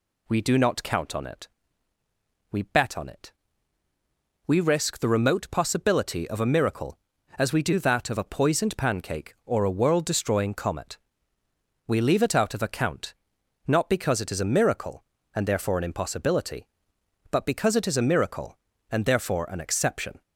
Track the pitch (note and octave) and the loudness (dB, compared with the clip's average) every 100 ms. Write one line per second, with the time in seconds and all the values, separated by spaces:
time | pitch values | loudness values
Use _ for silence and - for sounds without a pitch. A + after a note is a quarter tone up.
0 | _ _ _ A2+ A2 C3 B2 - - G2 | _ _ _ 0 4 4 4 0 -4 -4
1 | D#2 D#2 B1+ - - _ _ _ _ _ | -2 -8 -8 -14 -20 _ _ _ _ _
2 | _ _ _ _ _ G#2 G2+ D3+ G#2+ - | _ _ _ _ _ -6 2 2 2 -4
3 | C#2 - - _ _ _ _ _ _ _ | -10 -14 -20 _ _ _ _ _ _ _
4 | _ _ _ _ - D#3+ D#3+ D3+ - - | _ _ _ _ 0 2 4 2 0 -2
5 | A#2+ A2+ A#2+ F#3+ - - E3 F3 - E3+ | 2 4 4 0 -2 -2 0 0 2 2
6 | G2+ F2 E2 G#2+ A2+ D#3+ B2 - C2+ - | 0 -4 -6 -2 0 2 0 -2 -12 -12
7 | _ _ _ - C3 D#3 D#3 F3+ C#3 B2 | _ _ _ -4 0 0 2 0 2 0
8 | - A2 - - C#3+ D#3+ G#3+ - C3 F#2+ | -2 -4 -4 0 2 2 -2 -2 -2 -2
9 | - D#2+ - _ - A2+ G2 F#2 B2+ F3 | -4 -8 -8 _ -2 0 2 2 2 2
10 | D#3+ E3+ - G#2 G2+ G2+ G#2+ D#2 - - | 0 -4 0 0 0 -2 -4 -4 -10 -20
11 | _ _ _ _ _ _ _ _ - A2+ | _ _ _ _ _ _ _ _ -2 0
12 | A#2+ G3+ A3+ C#3+ G#2 G#2 A2 - A2 C#2 | 2 2 4 2 0 -2 -6 -2 -4 -4
13 | - _ _ _ _ _ - D3+ - F#3 | -16 _ _ _ _ _ 0 0 2 0
14 | - A2+ G#2+ G2 G2 D3+ A3+ - - - | 0 0 -2 -2 0 2 2 0 -8 -12
15 | _ _ _ - G2+ F#2+ - F2+ F2 E2 | _ _ _ -4 0 0 0 0 -2 -4
16 | F#2 F2 C#3 E3+ - B1+ - _ _ _ | -6 -2 0 0 -2 -12 -14 _ _ _
17 | _ _ _ C3+ - C3+ A3 A3 G3 C3 | _ _ _ -2 -2 0 0 2 0 0
18 | A#2+ E3+ G2 - - - _ _ _ A2 | 2 2 0 -4 -12 -16 _ _ _ -2
19 | G#2+ B2 - F2+ E2 F2 D#2 - B2+ - | 2 0 0 -2 -2 -6 -4 -2 -2 -4
20 | - - _ | -12 -12 _